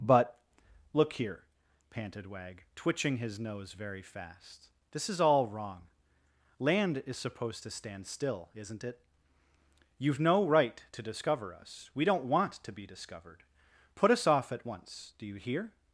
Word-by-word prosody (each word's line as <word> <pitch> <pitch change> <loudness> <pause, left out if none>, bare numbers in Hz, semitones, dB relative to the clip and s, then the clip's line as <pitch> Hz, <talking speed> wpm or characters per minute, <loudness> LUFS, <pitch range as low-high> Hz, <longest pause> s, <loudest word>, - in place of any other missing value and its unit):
"But, 120 0 +6 0.5
look 155 0 +4
here," 110 -7 -5 0.5
panted 105 -3 -9
Wag, 90 -2 -13
twitching 150 -5 0
his 115 -3 -6
nose 100 -5 -8
very 100 0 -9
fast, - - -16 0.2
"this 150 0 -3
is 200 -5 -3
all 145 -4 +7
wrong. 100 -5 -10 0.7
Land 155 +1 +2
is 130 -3 -7
supposed 120 -3 -6
to 110 - -10
stand 100 -5 -10
still, 105 - -5
isn't 110 0 -12
it? 120 0 -9 0.9
You've 140 +1 0
no 180 +5 +5
right 150 -7 +5
to 120 - -10
discover 110 - -3
us. - - -16
We - - +1
don't - - +4
want - - +1
to - - -11
be 100 0 -13
discovered. 95 -1 -15 0.5
Put 200 - +5
us 245 0 +5
off 140 -6 +4
at - - -9
once, - - -11
do - - -12
you 100 -1 -10
hear?" 150 - -5
120 Hz, 160 wpm, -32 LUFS, 100-150 Hz, 0.9 s, all